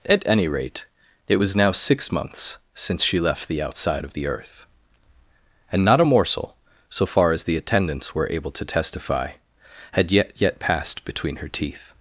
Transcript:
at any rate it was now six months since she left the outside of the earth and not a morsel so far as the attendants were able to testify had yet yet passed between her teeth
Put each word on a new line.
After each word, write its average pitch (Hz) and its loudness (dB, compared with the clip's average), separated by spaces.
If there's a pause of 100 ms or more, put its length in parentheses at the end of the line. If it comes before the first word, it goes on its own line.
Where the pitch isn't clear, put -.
at 98 2
any 104 4
rate 67 -6 (400)
it 101 4
was 98 2
now 101 4
six - 2
months - -2 (160)
since - -2
she - 0
left 82 -2
the 76 -2
outside 73 -2
of 71 -16
the 71 -6
earth - -10 (1080)
and 98 2
not 113 4
a 170 6
morsel 127 2 (320)
so - 0
far 87 4
as 82 -2
the 82 -2
attendants 82 -2
were 78 -2
able 73 -6
to - -6
testify - -4 (640)
had 90 2
yet 98 2
yet - 0
passed - -4
between - -6
her 73 -12
teeth - -6